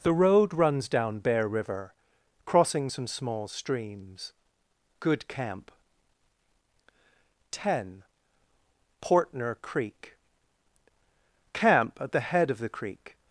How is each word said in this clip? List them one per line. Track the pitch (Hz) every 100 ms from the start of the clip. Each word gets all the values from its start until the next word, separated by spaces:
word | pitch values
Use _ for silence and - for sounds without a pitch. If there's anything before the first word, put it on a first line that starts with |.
The | 175
road | 165 185 202 208
runs | 165 160 143 -
down | 127 113 107
Bear | 110 117 107
River, | 110 101 98 95 _ _ _ _ _
crossing | - 175 160 151 135
some | - 123
small | - 127 110 104
streams. | - - 127 107 101 95 92 - _ _ _ _ _ _ _
Good | 165 151 -
camp. | - 120 95 - _ _ _ _ _ _ _ _ _ _ _ _ _ _ _ _ _ _
Ten. | - 208 151 95 95 _ _ _ _ _ _ _ _ _ _
Portner | - 175 165 135 120 113
Creek. | - 160 107 _ - _ _ _ _ _ _ _ _ _ _ _ _ _ _
Camp | - 226 151 113 -
at | -
the | 151
head | 113 175 160
of | 113
the | 113
creek. | - 107 - - _ _